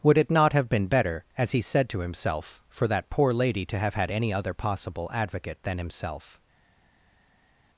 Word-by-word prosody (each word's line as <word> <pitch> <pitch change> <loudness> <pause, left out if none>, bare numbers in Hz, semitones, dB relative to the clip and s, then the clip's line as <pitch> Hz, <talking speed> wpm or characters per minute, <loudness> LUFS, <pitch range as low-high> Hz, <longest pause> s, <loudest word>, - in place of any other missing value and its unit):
Would 150 0 +8
it 155 +1 +4
not 155 -2 +6
have 145 -3 +3
been 100 -4 +1
better, 90 -8 +1
as 125 -3 +1
he 130 - +2
said 135 +5 +2
to 100 - -4
himself, 90 0 -4
for - - 0
that - - -2
poor 140 -4 +4
lady 120 -6 +1
to 110 - -4
have 105 +1 -1
had - - -1
any 105 +2 -1
other 95 -1 -3
possible 95 +2 -4
advocate - - -5
than 95 -2 -4
himself? 85 -3 -7
110 Hz, 185 wpm, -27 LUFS, 95-130 Hz, -, Would